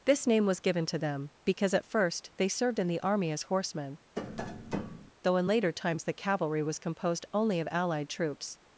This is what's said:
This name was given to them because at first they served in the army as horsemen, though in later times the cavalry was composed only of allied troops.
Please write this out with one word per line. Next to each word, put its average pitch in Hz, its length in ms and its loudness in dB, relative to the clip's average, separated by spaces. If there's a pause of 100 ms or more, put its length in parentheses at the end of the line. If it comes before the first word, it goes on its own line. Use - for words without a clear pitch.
This 277 200 4
name 220 220 6
was 185 120 2
given 175 280 2
to 175 100 -4
them 143 320 -2 (160)
because 190 300 2
at - 100 2
first - 520 0
they 190 100 2
served 247 320 0
in 180 80 2
the 170 140 0
army 196 280 0
as 151 140 -4
horsemen, 151 560 -4 (1200)
though 180 120 2
in 180 120 2
later 196 260 2
times 165 320 -4
the - 80 -2
cavalry 165 500 0
was 156 160 -2
composed 170 540 -2
only 208 280 2
of 151 100 -2
allied 165 400 -2
troops. - 480 -4 (180)